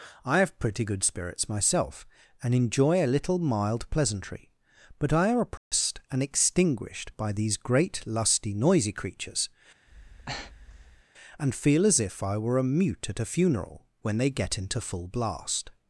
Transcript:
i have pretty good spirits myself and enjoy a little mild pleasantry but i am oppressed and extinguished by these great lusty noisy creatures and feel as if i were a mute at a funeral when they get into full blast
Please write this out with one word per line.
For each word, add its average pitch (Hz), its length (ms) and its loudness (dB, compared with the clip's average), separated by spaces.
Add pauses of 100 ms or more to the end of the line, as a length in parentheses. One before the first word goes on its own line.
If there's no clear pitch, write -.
(240)
i 143 140 4
have 190 200 2
pretty 113 260 0
good 98 180 -2
spirits - 460 -2
myself 104 580 0 (340)
and 123 140 2
enjoy 135 480 4
a 123 100 2
little 180 260 0
mild 117 500 0
pleasantry 110 600 -2 (480)
but 143 140 0
i 170 160 4
am 240 80 2
oppressed - 640 -4 (120)
and 131 120 0
extinguished - 920 0
by 107 140 -2
these 107 260 0
great 143 480 0
lusty 110 480 0
noisy 110 400 2
creatures - 560 -6 (1900)
and 143 140 0
feel 151 320 4
as 214 140 4
if - 240 -4
i 98 140 -2
were 117 200 0
a 131 60 2
mute 139 460 0
at - 100 -8
a 117 60 -2
funeral 151 600 0 (140)
when 110 160 -2
they 131 120 2
get 120 280 -2
into - 240 -4
full 90 260 -8
blast - 640 -6 (180)